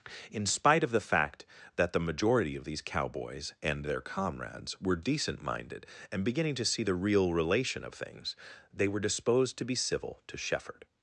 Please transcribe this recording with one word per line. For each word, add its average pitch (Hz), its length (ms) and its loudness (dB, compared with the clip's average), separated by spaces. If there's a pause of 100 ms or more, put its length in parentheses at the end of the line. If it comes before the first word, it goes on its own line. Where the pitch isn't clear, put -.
(300)
In 107 140 -2
spite 151 380 6
of 143 80 0
the 113 80 4
fact - 460 0 (300)
that 87 180 2
the 92 60 4
majority 85 560 2
of 67 80 -10
these 76 180 -8
cowboys 65 800 -6
and 73 220 -2
their 71 180 -2
comrades - 800 -6
were 92 140 4
decent 87 460 -2
minded 58 440 -6 (260)
and 95 120 -2
beginning 139 320 0
to 117 100 -2
see - 180 0
the 101 100 2
real 92 400 4
relation 85 500 2
of 62 120 -12
things, - 440 -10 (360)
they 101 160 2
were 101 120 0
disposed 120 580 2
to - 60 -4
be 123 100 -2
civil - 520 -2
to - 100 -12
Shefford. - 480 -4 (180)